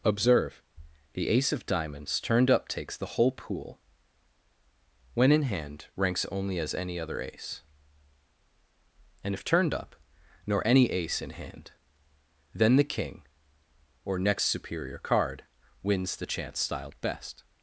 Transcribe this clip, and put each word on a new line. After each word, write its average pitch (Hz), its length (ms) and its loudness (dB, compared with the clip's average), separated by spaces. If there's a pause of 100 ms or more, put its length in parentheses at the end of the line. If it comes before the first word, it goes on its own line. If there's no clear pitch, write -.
Observe: 104 600 2 (500)
The 90 160 -2
ace 131 220 4
of 135 140 -4
diamonds 78 540 -2
turned 123 300 4
up 123 180 4
takes - 300 -8
the - 80 -6 (120)
whole 120 140 4
pool, - 480 -8 (1300)
when 131 180 4
in 151 120 4
hand 78 520 -4
ranks 92 360 0
only 98 260 -2
as 78 160 -2
any 90 260 -4
other 80 220 -4
ace; - 400 -10 (1600)
and 101 120 -2
if - 80 -12
turned 170 320 2
up, - 220 -8 (520)
nor 101 180 0
any 123 240 6
ace 85 320 -2
in 73 100 -8
hand, - 400 -14 (800)
then 110 240 6
the 143 60 6
king, - 440 -6 (800)
or 95 120 0
next 98 280 0
superior 73 520 -6
card, 76 460 0 (400)
wins 95 320 0
the 90 100 -8
chance - 340 -6
styled 69 420 -6
best. - 420 -8 (200)